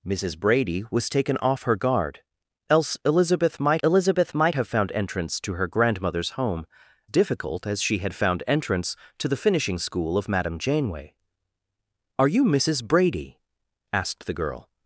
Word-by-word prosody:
Missus 95 -2 -3
Brady 100 +1 +1
was 120 0 0
taken 140 -1 0
off 130 -1 -1
her 115 - +5
guard; 105 - -1 0.5
else 155 0 +4
Elizabeth 170 +1 +3
might 150 +3 +2
Elizabeth 185 0 +3
might 155 +1 +2
have 125 -3 -1
found 105 -5 0
entrance 95 -5 -3
to 100 - -5
her 95 +1 -2
grandmother's 95 -5 0
home 100 -11 -4 0.4
difficult - - -1
as 105 -1 -1
she 105 -1 +1
had 100 +1 -5
found 90 -4 0
entrance 120 - 0 0.2
to - - -1
the 140 - -1
finishing 150 - +1
school 85 +1 -1
of 100 - -3
Madame 90 -4 -2
Janeway. 110 - -3 1.0
"Are 135 +1 +5
you 260 - +3
Missus 145 - +3
Brady?" 150 - +1 0.6
asked - - -2
the - - -4
girl. - - -6
115 Hz, 160 wpm, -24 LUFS, 90-150 Hz, 1.0 s, her